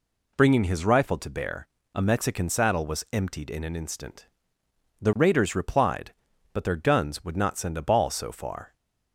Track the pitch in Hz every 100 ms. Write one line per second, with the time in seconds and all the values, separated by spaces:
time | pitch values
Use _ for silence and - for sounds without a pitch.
0 | _ _ _ - 139 131 90 87 92 127
1 | 139 80 - 69 52 50 - _ _ -
2 | 98 117 - - 87 - 113 87 78 78
3 | - 110 95 - 73 78 80 85 78 -
4 | 64 - _ _ _ _ _ _ _ _
5 | 104 107 170 156 98 95 - 139 110 58
6 | - _ _ _ _ 104 95 85 143 143
7 | 73 73 87 85 101 - 87 80 76 117
8 | 71 - 60 - 57 50 - _ _ _
9 | _